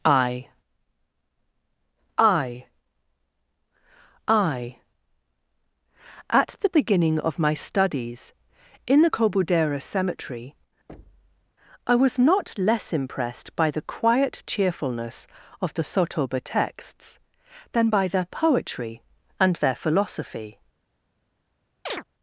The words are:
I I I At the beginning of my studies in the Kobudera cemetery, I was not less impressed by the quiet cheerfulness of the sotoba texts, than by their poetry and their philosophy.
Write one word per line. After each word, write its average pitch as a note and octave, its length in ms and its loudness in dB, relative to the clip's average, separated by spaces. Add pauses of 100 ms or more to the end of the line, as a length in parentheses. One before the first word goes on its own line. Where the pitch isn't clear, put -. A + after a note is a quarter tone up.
I B2 440 2 (1700)
I C#3+ 480 2 (1600)
I D3 520 0 (1500)
At - 320 2
the - 80 0
beginning F3 500 2
of - 180 -4
my D3+ 160 2
studies C3+ 800 -4 (560)
in C#4+ 140 6
the E4 80 4
Kobudera F3 760 2
cemetery, C#3 720 -6 (1300)
I A#3+ 80 2
was B3 240 4
not D#4 400 2
less G#3 340 0
impressed B2+ 640 -4
by D#3 140 2
the D3 160 -6
quiet B3 600 0
cheerfulness B2+ 800 -4 (340)
of - 120 -4
the D#3+ 100 -2
sotoba C#3 600 -2
texts, - 760 -6 (540)
than A3+ 180 2
by G3 180 2
their F3+ 180 -2
poetry C#3 760 -2 (360)
and F#3 180 4
their C3 180 2
philosophy. D3 880 -4 (1600)